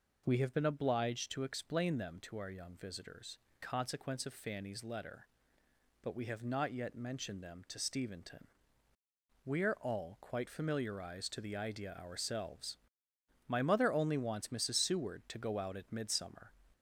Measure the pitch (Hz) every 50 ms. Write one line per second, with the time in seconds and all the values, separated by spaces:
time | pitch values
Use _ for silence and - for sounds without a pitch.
0 | _ _ _ _ _ 131 123 123 135 131 - 156 147 151 147 139 143 131 120 117
1 | 117 120 120 120 - - - 135 135 131 - - - _ 151 165 175 175 160 120
2 | 98 85 82 98 - - 113 107 98 95 95 92 87 87 90 90 - 95 90 95
3 | - - - - - - - _ _ _ _ _ - - - 127 127 - - 131
4 | - 139 135 127 - 139 - - - 117 104 98 98 98 98 110 113 113 117 107
5 | 95 78 - - - _ _ _ _ _ _ _ _ _ _ _ _ _ _ _
6 | - 120 90 117 120 107 113 107 117 120 127 135 147 139 127 123 120 113 - 117
7 | 120 123 131 131 - - 104 95 90 87 85 90 98 - - 104 - - - 135
8 | 131 110 95 87 - - - - - - _ _ _ _ _ _ _ _ _ _
9 | _ _ _ _ _ _ _ _ _ 127 139 160 190 214 214 - - 131 117 101
10 | 95 92 104 _ - - - 120 123 - - - 156 156 151 143 127 107 101 98
11 | 90 87 87 95 101 - - - 107 104 104 101 107 113 104 104 101 95 87 90
12 | 87 87 90 - - - 117 110 98 78 73 - - - - _ _ _ _ _
13 | _ _ _ _ _ _ _ _ _ - 120 120 131 151 196 220 254 226 - 151
14 | 156 156 156 139 123 117 107 104 - - 123 110 - - 123 - - - 180 185
15 | 131 95 87 - - - - 113 120 117 104 101 95 95 95 98 92 - 113 113
16 | 110 104 - - 87 87 - - - - - - - - _ _